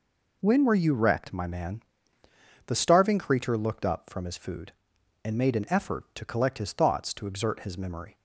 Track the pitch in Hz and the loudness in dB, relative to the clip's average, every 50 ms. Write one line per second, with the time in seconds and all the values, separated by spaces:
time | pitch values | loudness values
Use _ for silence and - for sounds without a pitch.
0 | _ _ _ _ _ _ _ _ - 202 233 277 285 240 214 190 165 156 143 110 | _ _ _ _ _ _ _ _ 2 4 4 4 4 4 4 4 4 2 2 4
1 | 113 110 80 - - - - 90 87 87 90 90 87 85 101 117 _ _ _ _ | 4 4 4 2 -2 -8 -6 -6 -6 -4 -6 -6 -6 -6 -6 -8 _ _ _ _
2 | _ _ _ _ - _ _ _ _ _ _ _ _ - 117 - - - 170 180 | _ _ _ _ -20 _ _ _ _ _ _ _ _ -6 -4 -2 4 6 6 8
3 | 190 208 208 190 - - 135 123 - - 120 110 107 110 104 - - 95 82 - | 8 4 2 -2 2 2 0 0 2 -2 -2 0 0 -2 -2 -2 -2 -2 -2 -2
4 | _ - - 95 90 90 87 - - - - - 85 - _ _ _ _ _ _ | _ -12 -10 -8 -8 -8 -10 -10 -10 -10 -10 -8 -12 -14 _ _ _ _ _ _
5 | _ _ _ _ _ 110 107 117 127 135 120 110 104 - 180 202 - - 80 64 | _ _ _ _ _ -6 -2 0 0 0 0 0 -2 0 -2 -2 -2 -4 -8 -8
6 | - _ _ - - - - 117 123 135 - - 107 - - - 165 131 71 - | -8 _ _ -14 -12 -6 -2 0 0 -2 -2 -4 -8 -8 -2 0 2 2 2 -2
7 | - - - - 104 101 95 98 110 110 - - - 101 90 92 92 90 87 85 | -6 -10 -10 -8 -8 -10 -6 -4 -4 -4 -4 -4 -8 -10 -8 -8 -8 -8 -8 -10
8 | 87 - _ _ | -12 -14 _ _